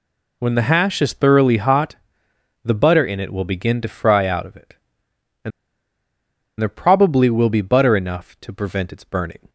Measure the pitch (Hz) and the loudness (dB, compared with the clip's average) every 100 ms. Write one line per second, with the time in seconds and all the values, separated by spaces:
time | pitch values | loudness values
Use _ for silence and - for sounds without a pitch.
0 | _ _ _ _ 120 120 113 165 196 - | _ _ _ _ -2 -2 0 0 0 -2
1 | 143 - 135 139 131 113 110 135 156 - | -4 0 4 4 4 2 2 0 -2 -10
2 | _ _ _ _ _ _ 110 107 151 170 | _ _ _ _ _ _ -6 0 2 2
3 | 110 98 98 95 92 92 117 120 110 - | -2 -6 -6 -6 -6 -4 -4 -4 -6 -2
4 | 113 101 95 90 92 - _ _ _ _ | 2 2 2 -4 -8 -20 _ _ _ _
5 | _ _ _ _ 113 - _ _ _ _ | _ _ _ _ -14 -14 _ _ _ _
6 | _ _ _ _ _ - 107 - - 196 | _ _ _ _ _ -6 -6 -2 2 4
7 | 196 131 127 117 117 107 95 127 135 104 | 4 2 2 2 0 0 0 2 4 2
8 | 90 90 - _ - 95 101 98 90 - | -2 -10 -12 _ -18 -10 -6 -6 -6 -12
9 | - 92 85 82 _ | -8 -8 -8 -12 _